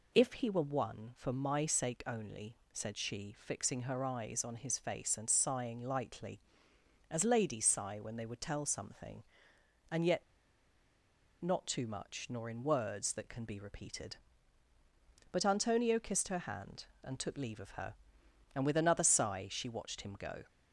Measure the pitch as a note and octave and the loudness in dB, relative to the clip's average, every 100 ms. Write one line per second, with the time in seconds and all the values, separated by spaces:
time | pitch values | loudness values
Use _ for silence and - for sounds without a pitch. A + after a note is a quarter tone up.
0 | _ A#3 B3 - A#3 F#3+ C#3+ C#3+ A2 G#2+ | _ 8 8 4 2 2 2 2 0 -2
1 | A2 A#2+ - B2+ C#3 D3 D3+ - B2 A#2 | -12 -6 -2 0 2 2 2 2 0 -2
2 | - A#2 G#2 G2 G#2+ - _ - G#2+ G#2 | -6 -6 -6 -10 -12 -14 _ -6 -6 -4
3 | - G2+ G2+ A2 - C#3+ - B2+ B2 C3 | -4 -4 -8 -14 -8 -2 0 0 -2 -2
4 | C3 B2 A2 A#2 B2 A#2 C3 - - G#2+ | -2 -2 -4 -4 -4 -8 -4 -4 -4 -4
5 | - - A2 - - C3 A#2+ A#2 B2 C3+ | -2 -2 2 2 2 0 -4 -6 -2 -2
6 | A#2 - G#2 G2+ _ _ _ _ _ _ | -2 -8 -10 -12 _ _ _ _ _ _
7 | _ E3 G#3+ A#3+ F3 A2+ - - G2+ G#2 | _ 0 4 4 4 2 2 2 -2 -6
8 | A2 A#2 A2+ A#2+ - D3 D3 - G2+ - | -6 -6 -6 -6 -2 -2 0 -2 -4 -10
9 | G#2+ G#2 - - - _ _ _ _ E3 | -12 -12 -16 -20 -20 _ _ _ _ 2
10 | E3+ E3+ _ _ _ _ _ _ _ _ | 4 2 _ _ _ _ _ _ _ _
11 | _ _ _ _ F3 F#3 - - A#2 G2+ | _ _ _ _ 0 2 2 -2 -2 -4
12 | - - - B2 A#2 A2+ C3+ D3 G#2+ G#2 | -8 -10 -6 -4 -4 -4 2 4 2 -2
13 | - - - C3 A2+ G2 G2+ - - - | -4 -4 -6 -8 -6 -6 -8 -10 -10 -10
14 | - - _ _ _ _ _ _ _ _ | -10 -12 _ _ _ _ _ _ _ _
15 | - - - F#3 G3+ G3+ A#3 A#3 A#3+ A3+ | -20 -20 -4 2 4 4 4 4 4 2
16 | - G3 - F3+ - G2+ G2 - - - | 2 -2 0 -2 -4 -6 -8 -14 -18 -14
17 | - C3 - - B2 G#2+ F#2+ - G2 - | -10 -4 -4 -4 -6 -6 -10 -8 -8 -10
18 | - - - _ - C#3 C3+ D3+ E3 E3 | -20 -20 -20 _ -8 0 4 6 6 6
19 | E3+ - A2+ F#2+ G2 - B2 A2+ - - | 6 6 4 0 -4 -4 -4 -6 -6 -8
20 | G#2 G2+ E2+ - - _ _ | -8 -6 -6 -6 -12 _ _